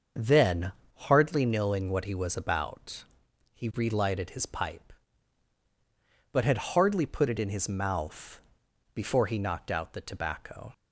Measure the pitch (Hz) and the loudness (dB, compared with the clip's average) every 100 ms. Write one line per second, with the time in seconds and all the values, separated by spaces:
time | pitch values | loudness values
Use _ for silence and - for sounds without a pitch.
0 | _ - 113 151 107 85 92 - - _ | _ -6 6 6 6 2 -4 -8 -20 _
1 | - 143 156 160 123 110 101 98 95 95 | 4 6 6 2 2 2 2 0 0 -2
2 | 92 92 90 92 82 80 73 - - - | -2 -4 -4 -4 -2 -2 -2 -10 -16 -18
3 | - _ _ _ _ _ 117 120 113 107 | -18 _ _ _ _ _ -6 -2 0 2
4 | 98 95 90 - - - 85 82 _ - | 0 0 -4 -6 -8 -6 -6 -8 _ -20
5 | _ _ _ _ _ _ _ _ _ _ | _ _ _ _ _ _ _ _ _ _
6 | _ _ _ 135 120 117 - 175 196 196 | _ _ _ 0 2 0 2 4 4 2
7 | 143 - 139 110 101 101 - 98 98 92 | -2 0 0 2 -2 -2 -4 -2 0 -2
8 | 78 - - - _ _ _ _ _ - | -4 -10 -18 -20 _ _ _ _ _ -10
9 | 101 131 98 107 98 85 - 85 82 - | 0 0 2 -2 -4 -6 -4 -4 -4 -12
10 | - 87 80 - - - - - _ | -12 -8 -6 -8 -12 -16 -16 -20 _